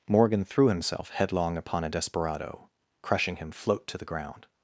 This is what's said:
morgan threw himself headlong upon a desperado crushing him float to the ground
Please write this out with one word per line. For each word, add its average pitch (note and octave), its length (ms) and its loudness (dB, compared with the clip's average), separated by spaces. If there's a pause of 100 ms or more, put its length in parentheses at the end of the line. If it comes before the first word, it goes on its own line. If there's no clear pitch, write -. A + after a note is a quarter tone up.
morgan G#2+ 360 6
threw C3+ 240 4
himself - 420 -2
headlong F2 480 0
upon E2+ 260 -2
a D#2+ 60 -2
desperado D#2+ 800 -4 (340)
crushing F#2 340 0
him D#2+ 160 -10
float - 360 -2
to - 100 -12
the - 80 -12
ground D2+ 400 -10 (180)